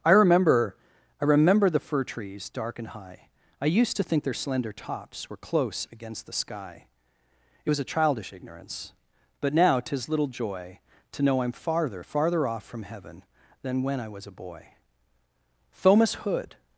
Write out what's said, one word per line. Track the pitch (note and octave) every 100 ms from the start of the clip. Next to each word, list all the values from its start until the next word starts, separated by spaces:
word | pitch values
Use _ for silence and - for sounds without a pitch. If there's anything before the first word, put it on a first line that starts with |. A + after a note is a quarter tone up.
I | D#3+
remember, | G3+ F#3+ F3 F3+ B2 G#2+ _ _ _ _ _
I |
remember | D3 D3 D#3+ G#3 G3
The | D#3
fir | - C#3+
trees | B2 - G2 G2 -
dark | C3 A2+ -
and | A2
high; | A2 F#2+ F#2 _ _ _ _
I | D3
used | F#3 A#3+ -
to |
think | - D#3
their | C#3
slender | A#2+ - C3 A2+
tops | - - B2 G2 - -
Were | G#2
close | - D#3+ A#2+ - -
against | A2 A2+ A2+
the | -
sky: | - - G#2+ F#2+ E2 _ _ _ _ _ _ _ _
It | -
was | C#3+
a | C3
childish | E3 D#3+ A#2+ F#2+
ignorance, | F#2+ F2 E2+ F#2+ - - _ _ _ _ _
But | C#3+
now | D3+ F3 C3
'tis | - C#3 A#2+
little | D#3 C#3+
joy | A#2+ A2 F#2 F2+ G2 _ _ _
To | -
know | C#3 C3
I'm | B2
farther | - - E3 D3 G2
farther | E2+ D3 D#3+ E3+ C3
off | A2+
from | - A#2
Heaven | F#2+ G#2+ F2+ E2 _ _ _ _
Than | C3+ B2+
when | C3+ C3+
I | A2
was | G2+
a | G2
boy. | F#2 F#2 E2 - _ _ _ _ _ _ _ _ _ _
THOMAS | _ F#3+ G#3 A3+ -
HOOD. | G#3 D#3+ - - _